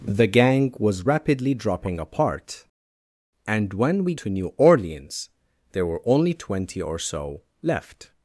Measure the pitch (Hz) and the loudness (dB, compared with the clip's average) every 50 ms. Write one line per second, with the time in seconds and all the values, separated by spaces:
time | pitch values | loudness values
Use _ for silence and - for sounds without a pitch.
0 | - - 101 101 117 101 98 120 123 127 131 135 139 131 - - 107 107 98 92 | -4 -4 2 2 2 4 6 6 6 6 4 4 2 0 0 0 0 0 0 0
1 | 92 123 147 156 - - 143 131 127 135 139 113 - 107 90 90 - 98 90 82 | -2 -2 -2 0 0 -2 -2 0 0 -2 -2 -2 -2 -2 -2 -2 -4 -6 -6 -6
2 | 80 - - - 151 113 78 - _ - - - _ _ _ _ _ _ _ _ | -8 -8 -2 -2 0 0 -2 -6 _ -16 -20 -20 _ _ _ _ _ _ _ _
3 | _ _ _ _ _ _ _ _ _ - 107 107 104 95 95 95 117 147 180 202 | _ _ _ _ _ _ _ _ _ -4 -2 -2 -2 -4 -2 -2 0 0 0 0
4 | 185 180 170 135 - 104 95 95 92 82 - - 131 165 175 127 95 82 78 71 | 0 -2 -4 -4 -6 -4 -4 -4 -4 -6 0 6 6 8 8 6 2 -6 -10 -12
5 | - - - - - _ _ _ _ _ _ _ _ _ - 98 90 85 82 - | -14 -14 -14 -14 -14 _ _ _ _ _ _ _ _ _ -4 -2 -2 -2 -2 -4
6 | - 117 127 147 165 175 165 - - - 101 95 92 87 - 92 82 78 80 87 | 0 2 2 4 2 0 -2 -4 -6 -6 -4 -4 -4 -4 -6 -8 -6 -6 -6 -8
7 | - - - 76 73 71 71 - _ _ _ _ - 160 151 - - - - _ | -8 -8 -8 -8 -8 -8 -10 -12 _ _ _ _ -4 -4 -4 -4 -8 -12 -20 _
8 | - _ _ _ | -20 _ _ _